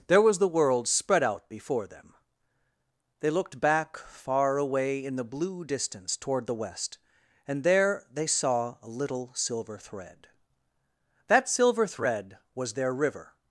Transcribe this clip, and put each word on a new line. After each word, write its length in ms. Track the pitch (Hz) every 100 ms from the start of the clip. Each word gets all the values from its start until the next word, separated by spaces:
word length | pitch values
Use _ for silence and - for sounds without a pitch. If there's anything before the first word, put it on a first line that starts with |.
| -
There 140 | 185
was 180 | 220 185
the 80 | 190
world 400 | 165 143 123 -
spread 360 | - - 185
out 240 | 123 98 _
before 380 | 107 - 127 98
them! 260 | - - _ _ _ _ _ _ _ _ _ _ _
They 80 | 151
looked 300 | 165 - 123
back 380 | 151 156 156 -
far 600 | - - - 135 139 139
away 460 | 143 135 135 139
in 120 | 135
the 80 | 127
blue 400 | 117 139 180 180
distance 540 | 151 135 - 101 92 -
toward 300 | - 131 120
the 80 |
west, 420 | 117 104 - - - _ _ _ _ -
and 160 | 139
there 420 | 165 190 196 196 -
they 160 | 135 156
saw 500 | - 143 120 120 120
a 80 | 113
little 420 | 117 143 127 123
silver 440 | - - 117 107 104
thread. 500 | - 101 85 82 - _ _ _ _ _ _ _ _ _ _
That 200 | 240 254
silver 400 | - 247 226 214
thread 500 | - 139 110 95 - _
was 180 | 127 127
their 200 | 107 131
river. 420 | 131 147 - - _ _